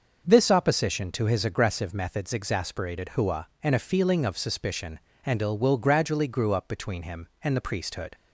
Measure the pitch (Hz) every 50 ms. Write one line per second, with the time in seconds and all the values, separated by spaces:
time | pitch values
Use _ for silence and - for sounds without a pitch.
0 | _ _ _ _ _ 170 208 240 - - 202 180 - - - - - 95 - -
1 | 98 90 - - 113 107 120 107 95 113 92 - 117 104 - - 110 87 90 101
2 | 92 87 - 104 90 - 123 107 98 - 113 95 87 - - - 95 87 87 85
3 | 90 - - - 110 92 82 78 80 _ _ _ - 151 135 113 - - - 185
4 | 185 185 185 170 139 104 87 - - - - - - 104 - - - 82 80 -
5 | _ _ _ _ _ 139 123 104 107 104 107 104 117 135 139 117 98 139 143 156
6 | 160 - 156 151 156 135 113 127 113 107 98 92 _ _ 107 - - 113 92 87
7 | 78 85 85 82 85 _ _ _ - 143 135 123 - - 117 90 78 - - -
8 | 82 - - _ _ _